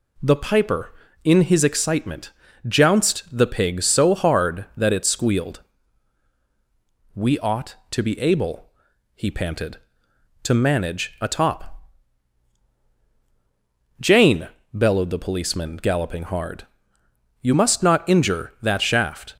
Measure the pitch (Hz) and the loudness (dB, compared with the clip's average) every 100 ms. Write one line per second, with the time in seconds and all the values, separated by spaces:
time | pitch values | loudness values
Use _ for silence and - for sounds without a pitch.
0 | _ - 135 143 - 214 208 85 - - | _ -6 0 0 2 0 2 -4 -6 -20
1 | _ _ 156 180 170 175 147 - - 160 | _ _ 4 4 6 4 2 0 -2 -4
2 | 98 78 - _ _ _ 120 127 151 208 | -4 -12 -16 _ _ _ -4 4 4 4
3 | - - - 120 120 - 92 90 - - | 0 -4 -10 0 0 2 -2 -2 0 2
4 | 165 190 175 117 87 85 - - 110 98 | 2 2 2 2 0 -4 -12 -2 0 0
5 | - - 117 98 87 - _ _ _ _ | -2 -2 0 0 -4 -14 _ _ _ _
6 | _ _ _ _ _ _ _ _ _ _ | _ _ _ _ _ _ _ _ _ _
7 | _ 95 113 143 110 113 - - _ - | _ -4 -2 0 -2 -4 -8 -18 _ -4
8 | 110 104 147 180 87 - - _ _ _ | -4 -2 0 0 -2 -6 -16 _ _ _
9 | _ _ - - 87 80 80 - _ _ | _ _ -6 -4 -8 -6 -10 -12 _ _
10 | _ _ _ _ - 117 135 139 87 90 | _ _ _ _ 0 2 2 0 -2 -6
11 | - - 110 - 156 - - - - _ | -10 -8 -8 -2 -2 -2 -12 -14 -20 _
12 | _ _ _ _ _ _ _ _ _ _ | _ _ _ _ _ _ _ _ _ _
13 | _ _ _ _ _ _ _ _ _ _ | _ _ _ _ _ _ _ _ _ _
14 | - 214 190 90 - _ _ 107 113 98 | 2 6 6 4 -4 _ _ 0 2 2
15 | 90 87 - 92 87 92 80 82 104 90 | -2 -4 -4 -4 -4 -6 -6 -4 -2 -2
16 | 82 85 85 90 82 - - _ _ _ | -4 -8 -8 -8 -8 -12 -20 _ _ _
17 | _ _ _ _ 123 147 233 - 180 165 | _ _ _ _ 0 2 2 2 2 2
18 | - 185 107 85 82 _ 110 98 - 120 | 4 2 2 -2 -8 _ -4 -2 0 0
19 | 87 - - | -2 -6 -20